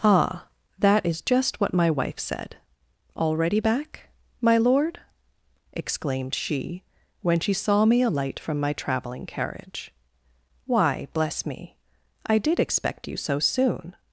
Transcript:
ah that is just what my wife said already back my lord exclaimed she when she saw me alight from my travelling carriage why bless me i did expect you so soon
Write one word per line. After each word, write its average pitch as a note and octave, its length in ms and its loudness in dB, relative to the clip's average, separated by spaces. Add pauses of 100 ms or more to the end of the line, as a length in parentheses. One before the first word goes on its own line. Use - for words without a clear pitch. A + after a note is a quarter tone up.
ah F#3+ 440 2 (320)
that G3+ 260 4
is E3 160 -2
just - 400 0
what - 120 0
my E3+ 180 4
wife - 280 -2
said - 380 -8 (580)
already E3 440 0
back A3+ 500 -4 (320)
my A3+ 160 4
lord C4 420 2 (760)
exclaimed C3+ 600 -4
she - 500 -6 (380)
when E3+ 180 2
she G3+ 140 0
saw G#3 320 2
me A#3+ 160 4
alight C#3+ 380 0
from D3 220 -4
my D3 100 0
travelling C3 560 -4
carriage - 680 -8 (720)
why F3+ 480 0
bless D#3 320 -2
me - 300 -8 (500)
i A3 140 2
did D4+ 200 2
expect - 480 -2
you - 100 -6
so C#3+ 220 -2
soon - 560 0 (180)